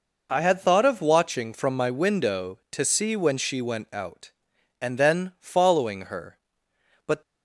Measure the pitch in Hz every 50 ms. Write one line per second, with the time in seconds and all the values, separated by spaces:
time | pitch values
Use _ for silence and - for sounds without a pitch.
0 | _ _ _ _ _ _ 131 139 165 180 190 185 - 185 175 196 233 277 254 208
1 | 165 151 156 165 170 - - 135 117 113 107 - - 135 131 131 127 123 127 131
2 | 175 202 208 190 135 107 98 95 92 92 95 _ _ _ - - 139 - - -
3 | 214 220 220 208 175 151 135 131 - - 143 127 120 117 117 110 104 _ - 101
4 | 95 85 - _ - - _ _ _ _ _ _ _ _ _ _ 120 123 127 120
5 | 139 151 165 175 185 185 _ _ _ - - 180 180 185 175 156 123 110 101 95
6 | 95 - 104 90 87 95 _ _ _ _ _ _ _ _ _ _ _ _ _ _
7 | _ - 156 147 _ _ _ _